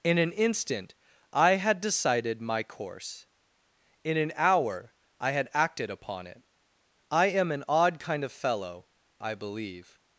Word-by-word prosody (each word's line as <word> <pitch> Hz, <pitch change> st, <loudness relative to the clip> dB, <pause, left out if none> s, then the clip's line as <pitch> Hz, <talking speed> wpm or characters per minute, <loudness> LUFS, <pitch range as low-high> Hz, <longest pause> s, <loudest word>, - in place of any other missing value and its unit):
In 170 Hz, 0 st, +4 dB
an 170 Hz, 0 st, +3 dB
instant 220 Hz, +2 st, -1 dB, 0.4 s
I 175 Hz, -, +7 dB
had 195 Hz, +1 st, +3 dB
decided 120 Hz, -, +1 dB
my 115 Hz, -1 st, -2 dB
course; -, -, -11 dB, 0.8 s
in 160 Hz, 0 st, 0 dB
an 155 Hz, +1 st, 0 dB
hour 180 Hz, -10 st, +2 dB, 0.3 s
I 130 Hz, -, 0 dB
had 140 Hz, -1 st, -1 dB
acted 160 Hz, +2 st, +1 dB
upon 90 Hz, -1 st, -9 dB
it. 90 Hz, -, -19 dB, 0.7 s
I 170 Hz, +5 st, +6 dB
am 190 Hz, -4 st, +1 dB
an 140 Hz, -1 st, -4 dB
odd 165 Hz, +1 st, +4 dB
kind 150 Hz, -3 st, -3 dB
of 130 Hz, -, -6 dB
fellow, 90 Hz, -2 st, -4 dB, 0.3 s
I 110 Hz, 0 st, -5 dB
believe. 100 Hz, -4 st, -10 dB
150 Hz, 145 wpm, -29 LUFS, 115-175 Hz, 0.8 s, I